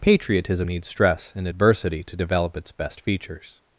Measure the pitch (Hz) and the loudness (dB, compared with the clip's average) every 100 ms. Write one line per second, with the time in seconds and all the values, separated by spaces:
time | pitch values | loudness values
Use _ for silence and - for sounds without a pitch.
0 | 208 208 - 98 90 92 87 87 - - | 4 4 4 0 2 -2 0 -4 -8 2
1 | 98 87 - 95 90 90 104 110 92 80 | 4 4 -6 -8 -6 4 4 4 0 -4
2 | 80 87 85 90 87 - - - 73 - | -8 -6 -2 0 -2 -6 -14 -10 -10 -6
3 | - 98 - 82 - - _ | -4 -4 -6 -14 -16 -20 _